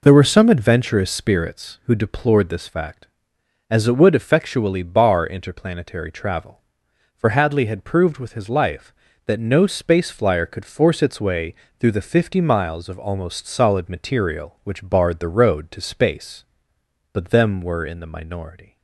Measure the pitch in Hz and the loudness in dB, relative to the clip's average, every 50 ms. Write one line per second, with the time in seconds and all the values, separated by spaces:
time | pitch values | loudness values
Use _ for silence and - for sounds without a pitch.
0 | _ 143 143 147 139 - - 214 220 233 214 127 104 123 117 123 120 - 127 101 | _ 10 8 8 8 6 6 4 6 6 4 4 4 2 2 2 2 0 0 0
1 | 95 - - - - - 101 85 82 - - - - - - _ _ - 120 104 | 0 -2 -6 -6 -2 0 0 0 0 -4 -8 -14 -20 -20 -20 _ _ -2 -2 0
2 | 110 - - - - 123 110 104 98 85 85 85 - - _ 82 78 76 - _ | -2 -6 -8 -4 0 2 2 2 2 0 -6 -10 -10 -10 _ -10 -10 -10 -14 _
3 | _ _ _ _ _ _ _ _ _ _ _ _ _ _ 113 110 107 120 123 127 | _ _ _ _ _ _ _ _ _ _ _ _ _ _ 0 0 2 2 4 6
4 | 170 196 160 131 - - 151 160 - - - 127 107 98 95 92 90 87 87 110 | 6 6 6 4 2 2 0 0 0 -2 -4 -2 -2 -2 -4 -4 -8 0 2 4
5 | 117 113 98 87 85 - 90 95 - 92 90 - - 95 90 87 85 - - 87 | 4 4 4 2 0 -4 -8 -10 -12 -12 -14 -12 -12 -12 -12 -12 -14 -12 -12 -10
6 | 80 82 - - - 104 90 80 - - - _ _ _ _ _ _ _ _ _ | -10 -10 -12 -8 -8 -6 -6 -6 -8 -10 -20 _ _ _ _ _ _ _ _ _
7 | _ _ _ _ - 110 104 139 147 151 143 143 123 104 110 98 _ - - 170 | _ _ _ _ -2 0 2 2 0 0 0 -2 -2 -2 -4 -10 _ -2 0 2
8 | 180 175 147 - 127 110 - 117 98 104 120 151 135 92 71 - _ _ _ _ | 2 2 0 -6 -14 -12 -12 -14 -10 -4 -2 -2 -2 -2 -4 -8 _ _ _ _
9 | _ _ _ _ _ - 107 110 113 113 131 160 196 196 - - - - 165 175 | _ _ _ _ _ -6 -4 -4 -2 2 2 4 2 2 0 -8 0 0 2 2
10 | 165 - - - 110 98 90 85 85 - - - - - - - 151 170 160 - | 0 -4 -8 -2 0 0 0 0 -2 -4 -8 -16 -16 -14 -2 2 2 2 4 2
11 | 151 131 - - 107 98 90 85 82 82 - _ _ _ _ _ - 117 101 104 | -2 -2 -2 -4 -4 -2 -2 -2 -6 -8 -10 _ _ _ _ _ 0 0 0 0
12 | - - - 170 170 - - 190 175 156 120 101 92 82 80 82 85 - 90 95 | -6 0 -2 -2 -2 0 -2 -2 0 2 0 0 0 -4 -8 -10 -12 -12 -14 -10
13 | - 101 98 98 92 85 - - - - - - 123 107 101 95 87 - 90 87 | -6 -6 -6 -6 -6 -8 -10 -12 -14 -10 -2 0 2 2 2 0 -2 -6 -12 -12
14 | - - 135 120 98 85 78 78 76 73 _ _ _ 101 95 - 98 92 98 92 | -8 -4 -4 -2 -2 -2 -4 -6 -10 -14 _ _ _ -10 -10 -10 -6 0 2 2
15 | 87 87 85 80 87 85 82 110 123 110 82 76 80 - - - - - - _ | 2 2 -2 -4 -6 -4 2 2 2 2 2 -2 -8 -14 -14 -14 -14 -14 -4 _
16 | 127 92 71 - - - - - _ _ _ _ _ _ _ _ _ _ _ _ | -2 -2 -2 -8 -16 -20 -20 -20 _ _ _ _ _ _ _ _ _ _ _ _
17 | _ _ _ 104 85 - - 117 117 107 98 92 87 87 85 85 82 78 85 85 | _ _ _ -10 -4 0 2 2 2 2 -2 -4 -6 -6 -6 -6 -6 -8 -10 -12
18 | 82 82 78 80 80 80 87 85 80 80 80 - 76 _ _ _ | -14 -14 -14 -14 -12 -12 -12 -12 -12 -14 -18 -20 -20 _ _ _